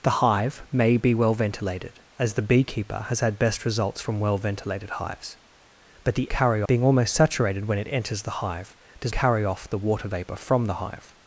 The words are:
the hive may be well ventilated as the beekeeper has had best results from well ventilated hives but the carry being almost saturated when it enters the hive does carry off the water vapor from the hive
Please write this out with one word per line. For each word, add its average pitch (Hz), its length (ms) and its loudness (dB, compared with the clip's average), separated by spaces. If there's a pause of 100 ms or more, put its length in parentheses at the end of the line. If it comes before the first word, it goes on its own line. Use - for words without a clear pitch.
the 165 60 2 (120)
hive 113 500 2
may 120 260 4
be 120 160 4
well 113 220 4
ventilated 101 640 -4 (180)
as 120 160 -2
the - 80 -2
beekeeper 107 680 2
has 123 100 -2
had 110 180 0
best 113 280 0
results 104 360 -2
from 107 200 -4
well 104 180 2
ventilated 98 540 -6
hives - 460 -10 (680)
but 120 120 0
the 123 160 -2
carry 113 400 2
being 123 160 4
almost 127 320 4
saturated 107 500 2
when 104 140 0
it 107 100 -6
enters 110 320 -4
the - 80 -10 (120)
hive 90 340 -8 (240)
does 113 120 -4
carry 113 360 2
off 95 240 -4
the 107 80 -2
water 104 300 0
vapor 92 280 -6
from 120 300 0
the 95 80 -2
hive - 400 -10 (120)